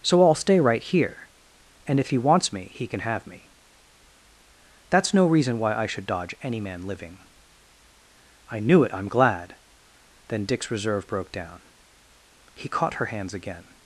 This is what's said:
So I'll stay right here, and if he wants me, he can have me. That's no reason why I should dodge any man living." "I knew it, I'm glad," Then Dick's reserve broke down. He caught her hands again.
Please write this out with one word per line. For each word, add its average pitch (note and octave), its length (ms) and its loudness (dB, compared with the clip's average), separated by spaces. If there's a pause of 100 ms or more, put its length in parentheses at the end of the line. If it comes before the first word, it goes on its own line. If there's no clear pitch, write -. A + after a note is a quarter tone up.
So F3+ 200 6
I'll D#3+ 120 8
stay F#3+ 240 4
right A#2 220 4
here, - 460 -2 (580)
and C#3 140 0
if C3+ 100 -4
he C#3 80 0
wants D3 340 2
me, F#2 220 -10
he B2 140 -8
can G#2 140 -8
have A2+ 260 -6
me. F2 240 -20 (1400)
That's F#3 240 2
no F#3 140 6
reason C3 320 2
why A2 160 0
I A2 100 -2
should G2+ 220 -8
dodge F2+ 340 -6
any A#2+ 180 -6
man F#2 280 -10
living." F2+ 320 -12 (1300)
"I A2+ 120 -8
knew D3 200 4
it, A#2 140 2
I'm G2 140 -6
glad," G#2+ 480 0 (720)
Then G#2+ 160 -4
Dick's A#2 260 -4
reserve G#2 340 -4
broke F#2+ 260 -8
down. F2 300 -14 (960)
He - 120 -16
caught - 280 -4
her - 180 -6
hands G2 220 -8
again. F2 400 -14 (100)